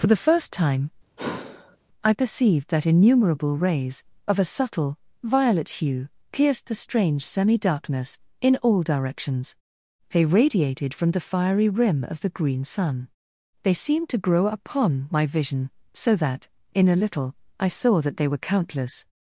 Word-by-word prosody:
For - - +3
the 220 - +4
first 335 -1 +3
time, 140 -4 -1 1.1
I 215 0 +4
perceived 210 - +2
that 160 0 0
innumerable 165 - +4
rays, 145 -6 -2 0.2
of 205 -1 +1
a 195 - +3
subtle, 165 - 0 0.2
violet 235 - +1
hue, 135 -3 -4 0.2
pierced 280 -2 +2
the 230 - -5
strange 180 - +1
semi 205 +8 +3
darkness, 145 - -2 0.2
in 260 +1 +4
all 220 -6 +3
directions. 135 -4 -3 0.5
They 170 -1 +3
radiated 155 - +1
from 170 -1 0
the 185 +1 -2
fiery 190 +5 +1
rim 200 - +1
of 155 +4 -9
the 195 - -2
Green 140 -7 -3
Sun. 135 -5 -1 0.5
They 190 -2 +2
seemed 310 - 0
to 235 -7 -3
grow 180 +2 +3
upon 210 - -2
my 155 0 +1
vision, 140 -3 -3 0.2
so 230 -2 +3
that, 145 -8 -3 0.3
in 185 -1 +4
a 175 - +3
little, 150 -9 -2 0.2
I 190 - +1
saw 195 0 +4
that 145 -1 -4
they 150 - 0
were 140 -2 -3
countless. 165 -10 -2
175 Hz, 155 wpm, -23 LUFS, 145-215 Hz, 1.1 s, the